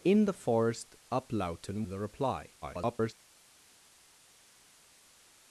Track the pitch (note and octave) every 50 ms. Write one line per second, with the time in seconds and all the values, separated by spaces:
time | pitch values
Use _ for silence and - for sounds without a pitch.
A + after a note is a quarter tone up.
0 | - F3 G3+ G#3+ G#3+ G3 - - - - A#2 A2+ A2+ A#2 A#2 - - - - -
1 | - - A#2+ C3 - - B2 G#2 F#2 F2 E2+ F2 - - G2 G#2 A2 F2+ F#2+ G2
2 | G#2+ G2 - - C#3 B2+ G2+ D2+ D2 - - _ D2+ C#2+ C#2 F2 E2+ A#2 - -
3 | A2 A#2 - - - _ - - _ - - - - - - - - - - -
4 | - _ - - - - - - - - - - - - - - - - - -
5 | - - - - - - - - - -